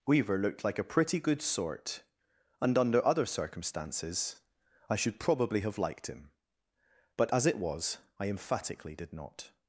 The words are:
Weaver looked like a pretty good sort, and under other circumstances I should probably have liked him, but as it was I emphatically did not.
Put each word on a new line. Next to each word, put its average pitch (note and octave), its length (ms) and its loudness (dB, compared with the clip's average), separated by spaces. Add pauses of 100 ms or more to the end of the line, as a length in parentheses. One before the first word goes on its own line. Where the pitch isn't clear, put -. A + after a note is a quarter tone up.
Weaver A2+ 300 4
looked G2+ 260 0
like G#2 160 0
a G#2 40 -2
pretty E3 360 2
good D3+ 220 0
sort, - 600 -4 (560)
and B2+ 180 2
under A#2+ 280 4
other D3+ 200 4
circumstances E2 1160 -6 (480)
I A2 60 2
should - 240 -2
probably A#2+ 420 2
have G#2 160 -4
liked E2+ 300 -2
him, C#2+ 240 -12 (880)
but A2+ 160 4
as B2+ 140 4
it E3 120 4
was E2+ 400 -4 (200)
I G2 100 -2
emphatically - 680 -4
did E2+ 180 -10
not. - 380 -14 (160)